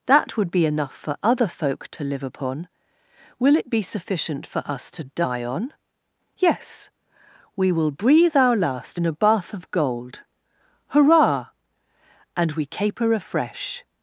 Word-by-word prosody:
'That 285 Hz, +4 st, +5 dB
would 205 Hz, -6 st, -1 dB
be 175 Hz, -3 st, +3 dB
enough 150 Hz, -2 st, -2 dB
for 145 Hz, -1 st, -6 dB
other 240 Hz, +1 st, +3 dB
folk 145 Hz, -6 st, -4 dB
to -, -, -8 dB
live 140 Hz, -1 st, -4 dB
upon; 135 Hz, +4 st, -6 dB, 0.7 s
will 275 Hz, +4 st, +6 dB
it 290 Hz, -, -1 dB
be 225 Hz, -3 st, +1 dB
sufficient 175 Hz, -7 st, -4 dB
for -, -, -5 dB
us 140 Hz, -3 st, -6 dB
to 160 Hz, -, -7 dB
die 130 Hz, -3 st, -3 dB
on? 185 Hz, -, -4 dB, 0.6 s
Yes! 365 Hz, -2 st, 0 dB, 0.7 s
we 190 Hz, -2 st, +2 dB
will 160 Hz, -3 st, +1 dB
breathe 295 Hz, -, +5 dB
our 255 Hz, -3 st, +6 dB
last 155 Hz, -, -3 dB
in 170 Hz, -, -1 dB
a 165 Hz, -, +1 dB
bath 210 Hz, +3 st, +2 dB
of 185 Hz, -3 st, -10 dB
gold 125 Hz, -6 st, -3 dB, 0.7 s
hurrah!' 300 Hz, +2 st, +5 dB, 0.9 s
and 170 Hz, -3 st, +1 dB
we 155 Hz, -1 st, -2 dB
caper 210 Hz, -, -1 dB
afresh. 355 Hz, -, -3 dB
175 Hz, 150 wpm, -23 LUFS, 145-230 Hz, 0.9 s, will